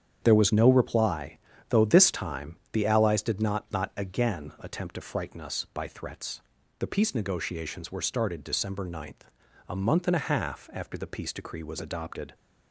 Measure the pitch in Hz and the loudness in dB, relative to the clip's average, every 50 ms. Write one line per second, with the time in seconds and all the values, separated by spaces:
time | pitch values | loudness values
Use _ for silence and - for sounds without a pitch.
0 | _ _ _ _ _ 117 110 107 104 - 107 107 113 127 127 131 123 - - 113 | _ _ _ _ _ 6 8 8 8 6 6 8 8 8 8 6 2 2 2 2
1 | 110 101 82 78 71 80 - _ _ _ - - _ _ - 110 110 107 135 185 | 2 2 0 -4 -6 -10 -14 _ _ _ -20 -20 _ _ 4 4 4 8 8 6
2 | - - - - - 82 71 67 71 78 85 _ _ _ - 113 98 107 107 110 | 6 6 2 -4 -6 -4 -6 -6 -8 -10 -14 _ _ _ -4 -2 0 4 4 4
3 | 110 107 107 104 - - 104 98 110 107 104 107 - _ - 98 107 - _ - | 4 4 2 0 0 -4 -2 0 0 0 0 -2 -4 _ -4 -4 -4 -4 _ -8
4 | 101 92 92 - 120 117 98 82 73 76 - - - 87 - - 95 87 _ - | -8 -4 0 0 0 0 0 -4 -8 -12 -12 -12 -12 -12 -8 -8 -8 -8 _ -12
5 | - - - 95 90 76 - 82 78 76 - - - _ _ 78 78 80 - - | -12 -6 -6 -6 -6 -6 -10 -12 -10 -8 -8 -10 -10 _ _ -6 -6 -6 -8 -10
6 | - 73 73 _ - - - - _ _ _ _ _ _ _ _ 95 92 - 190 | -10 -10 -10 _ -10 -12 -12 -12 _ _ _ _ _ _ _ _ -6 -2 0 0
7 | 214 - - 117 95 98 92 85 - - 90 82 82 78 - 90 85 - 95 92 | 0 0 0 -4 -2 -2 -4 -4 -4 -6 -6 -6 -6 -6 -8 -10 -10 -8 -8 -6
8 | - - - 123 113 101 90 78 - - - - - 98 98 98 95 90 85 80 | -6 -4 -2 0 0 0 -2 -6 -6 -6 -4 -4 -4 -4 -4 -4 -6 -6 -6 -6
9 | 73 76 - _ - _ _ _ _ _ _ - _ - 90 95 95 107 127 180 | -8 -10 -12 _ -20 _ _ _ _ _ _ -20 _ -6 -4 0 2 2 2 2
10 | - - 143 - - - 151 123 85 71 69 - - - - 104 90 _ - 85 | 2 2 0 0 0 0 0 0 0 -4 -6 -10 -14 -12 -8 -8 -8 _ -6 -8
11 | 92 - - - 85 - - - - - - 82 80 76 78 76 80 76 - 82 | -8 -8 -6 -8 -8 -6 -8 -8 -10 -8 -10 -8 -8 -8 -8 -8 -6 -6 -6 -6
12 | 80 80 - 80 76 69 - _ _ _ _ _ _ _ | -6 -8 -8 -8 -10 -10 -12 _ _ _ _ _ _ _